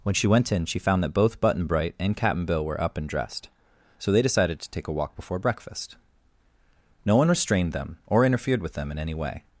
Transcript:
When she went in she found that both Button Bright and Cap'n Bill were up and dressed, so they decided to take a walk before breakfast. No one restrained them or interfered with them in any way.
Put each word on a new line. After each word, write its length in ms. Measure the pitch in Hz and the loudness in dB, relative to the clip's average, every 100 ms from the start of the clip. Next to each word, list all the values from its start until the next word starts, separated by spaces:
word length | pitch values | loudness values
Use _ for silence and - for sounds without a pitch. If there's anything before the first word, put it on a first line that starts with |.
When 120 | 104 | 0
she 120 | 98 104 | 0 4
went 240 | 113 117 | 4 4
in 140 | 92 | -2
she 140 | 82 - | -2 -2
found 240 | - 95 | 2 2
that 100 | 80 | 2
both 280 | 98 110 - | 2 2 4
Button 240 | 113 - | 0 0
Bright 300 | 80 82 85 - | 0 0 -2 -4
and 160 | 95 | -4
Cap'n 300 | 104 110 78 | 0 0 0
Bill 200 | 85 82 | -2 -2
were 160 | 78 76 | -2 -4
up 160 | 82 - | -4 -4
and 100 | 76 | -6
dressed, 420 | 73 57 - - _ _ _ _ _ | -6 -6 -12 -18 _ _ _ _ _
so 120 | - | 2
they 100 | 101 | 2
decided 380 | 127 - 87 80 | 4 2 0 -2
to 100 | - | -8
take 180 | - 80 | -10 -6
a 40 | |
walk 240 | 76 73 | -4 -4
before 240 | - - 92 | -8 -8 -4
breakfast. 580 | 120 110 - - - - _ _ _ _ _ _ _ _ _ _ | -4 -4 -12 -14 -14 -18 _ _ _ _ _ _ _ _ _ _
No 100 | - | 2
one 140 | 110 160 | 4 4
restrained 440 | 175 - 95 87 | 2 2 0 0
them 240 | 76 69 82 _ | -4 -8 -14 _
or 180 | 110 | 4
interfered 360 | 131 127 - 123 | 4 2 0 -2
with 120 | 82 | -2
them 180 | - 73 | -6 -6
in 80 | 73 | -6
any 140 | 80 | -6
way. 300 | 80 73 - _ _ | -4 -6 -8 _ _